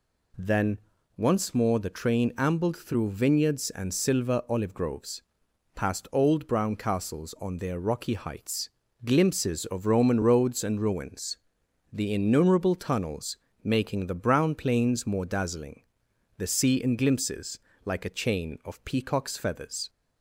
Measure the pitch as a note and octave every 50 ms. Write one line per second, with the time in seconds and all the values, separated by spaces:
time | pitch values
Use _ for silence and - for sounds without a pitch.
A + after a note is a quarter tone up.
0 | _ _ _ _ _ _ - - F#2 G2 G#2+ G#2 G#2 G#2 G#2 - _ _ _ _
1 | _ _ _ - G2+ C3 F#3 G3 - - - B2 A#2 A2+ A#2 A2+ G2 F2+ - -
2 | - B2 A#2 A#2 A#2+ A#2+ - - C3 D3 E3 E3 E3+ E3+ E3 - - - C3 A#2+
3 | A2+ G#2 G2 G2 B2 C3+ D3 D3 D3+ D#3 D3 C#3 - - - - G2 F#2 - -
4 | - - C3 B2+ B2 B2 B2+ A#2+ - - A#2 A#2 G#2+ F#2 F#2 - F2+ D#2 C2+ -
5 | - - - - _ _ _ _ _ _ _ _ _ _ _ - A2 G2 F#2+ -
6 | - - - C3+ C#3 D3 D#3 D#3 C#3 - A#2+ A2 G#2+ G#2+ G2+ - - A2+ G2 F#2
7 | - - F#2+ D#2 D#2+ D#2+ - - G#2 F#2+ F#2 E2+ F#2 F2+ F2+ F2 F2+ G#2 A#2+ -
8 | - - A2+ F#2 - E2 D2 - _ - - - - - _ _ _ _ _ _
9 | A#2 A#2 B2+ D3+ F#3 F#3+ - - - G2 E2+ E2 - - F#2+ F#2 G2 G#2+ A2 A#2
10 | B2 B2 B2 A#2 G#2+ A#2 B2 B2 B2 B2+ B2+ - - G#2+ G#2+ G2+ A2 G#2+ G2 E2+
11 | C#2 - - - - - - _ _ _ _ _ _ _ _ _ _ _ - G2+
12 | G#2 G2+ G#2 G2+ G2 G#2+ A#2+ C#3+ F3 F3+ F#3 F3+ F3 F#3 F3+ F3+ - - C3+ G#2+
13 | F2+ D#2 D2 - - - - _ _ _ _ _ _ G#2 A2+ A2+ G#2 - - G2+
14 | F#2+ F2+ F#2 F2 - A#2 C3 D3 D#3+ D#3+ D3+ - - C3+ A#2+ A#2+ A#2 B2 B2 A2+
15 | - G#2 G2+ F#2+ F#2 F2+ - G2 F#2+ F2 F2 D#2+ D2+ C#2+ - - _ _ _ _
16 | _ _ _ _ _ _ _ - F#2+ - - - - C3 C3 C3 - C3 A#2+ A2+
17 | C3 C#3 C3+ - - - - - - - - - _ _ _ _ _ G2 F#2 F2+
18 | - F2+ _ - - B2 G#2 F#2 E2 D#2+ D2+ - _ - - - _ - - C3
19 | - - - C3+ - - - - - G#2 - - A#2+ - - - - - _ _
20 | _ _ _ _